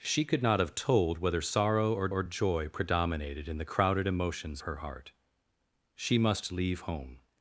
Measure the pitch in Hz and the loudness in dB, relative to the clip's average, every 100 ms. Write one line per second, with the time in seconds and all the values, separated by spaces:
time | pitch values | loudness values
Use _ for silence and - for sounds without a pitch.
0 | - - 151 147 120 101 87 - - 123 | -2 -2 0 2 4 4 2 0 2 4
1 | 85 80 90 85 - 107 104 110 107 107 | 4 2 0 0 0 2 2 2 2 0
2 | 95 95 90 - 101 82 78 - 90 85 | -2 -2 -4 -2 0 0 -2 -6 0 0
3 | 85 80 73 71 80 80 80 - 95 98 | 0 -2 -4 -8 -8 -8 -4 0 2 2
4 | 95 90 90 - 78 73 - 73 76 65 | 0 0 -2 -4 -8 -8 -8 -8 -8 -10
5 | - _ _ _ _ _ _ _ _ - | -18 _ _ _ _ _ _ _ _ -12
6 | - 120 113 98 - 90 92 90 - 80 | 0 4 4 2 -2 -2 -2 -2 -4 -6
7 | 64 64 _ _ | -8 -16 _ _